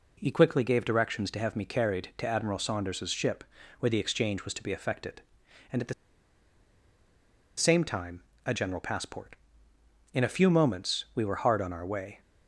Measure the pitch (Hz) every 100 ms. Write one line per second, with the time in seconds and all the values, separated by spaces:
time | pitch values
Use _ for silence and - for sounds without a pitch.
0 | _ _ 143 - 160 143 120 120 113 113
1 | 113 - 98 101 113 107 98 131 113 92
2 | - - 117 113 107 98 - 107 95 90
3 | 90 - 127 - - - - - 123 110
4 | - - 110 95 - - 104 92 - -
5 | 92 - _ - _ - - 123 117 123
6 | _ _ _ _ _ _ _ _ _ _
7 | _ _ _ _ _ - - 170 165 101
8 | 87 90 _ _ - 120 95 90 - 104
9 | - - - - _ - _ _ _ _
10 | _ 131 123 - 185 165 147 90 - -
11 | - - 107 95 123 107 92 85 87 104
12 | 95 - _ _